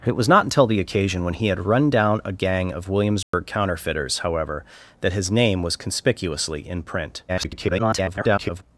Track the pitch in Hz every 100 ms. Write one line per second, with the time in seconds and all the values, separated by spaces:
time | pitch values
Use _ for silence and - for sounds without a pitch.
0 | 117 110 120 190 143 147 120 104 90 104
1 | 98 90 87 85 110 87 95 117 147 123
2 | 107 107 - 92 92 92 92 80 92 98
3 | 104 104 - 87 - 107 98 85 85 78
4 | 67 - 90 82 76 76 - - - _
5 | 101 98 92 110 117 92 85 - - -
6 | 135 117 90 73 - 76 - 90 80 92
7 | 76 - - 92 87 - 104 95 110 107
8 | 95 95 113 101 - 87 -